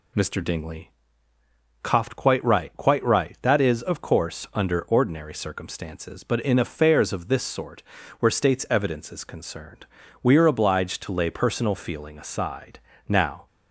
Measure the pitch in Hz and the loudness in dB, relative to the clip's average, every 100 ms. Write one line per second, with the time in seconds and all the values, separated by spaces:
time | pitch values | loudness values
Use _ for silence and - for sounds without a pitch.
0 | _ - 98 98 87 82 80 80 - _ | _ -2 0 -2 -2 -4 -6 -12 -16 _
1 | _ _ _ _ _ _ _ _ - 120 | _ _ _ _ _ _ _ _ 0 0
2 | 110 - 139 131 123 101 82 - - 143 | 0 0 2 4 4 2 0 -2 0 2
3 | 123 101 80 - 123 147 131 117 - - | 2 2 0 -4 2 4 4 2 -2 -6
4 | - 117 82 - - 107 95 87 - 120 | 2 2 2 -6 -8 -4 0 -2 2 2
5 | 120 78 76 - 80 - 85 - 82 82 | 2 -4 -10 -10 -10 -10 -12 -12 -12 -12
6 | - 80 - 120 139 127 117 - 160 151 | -16 -16 -4 -4 2 2 0 2 4 4
7 | 104 95 87 127 - - 73 73 _ - | 2 -2 -2 -2 -2 -10 -10 -14 _ -20
8 | - - 117 - 139 131 - 113 98 78 | -20 0 0 2 0 0 0 -2 0 -6
9 | - - - 82 - 80 76 - - _ | -10 -14 -14 -14 -14 -16 -16 -20 -20 _
10 | - _ 123 147 165 117 104 92 92 - | -20 _ 4 6 6 4 4 4 0 -6
11 | - 90 85 - 123 - 113 98 - 76 | -4 -2 -2 0 -2 0 -2 -2 -6 -10
12 | 76 76 - - 85 69 - - _ _ | -10 -14 -10 -6 -6 -8 -16 -20 _ _
13 | - 101 78 80 - _ _ | 0 2 2 -4 -20 _ _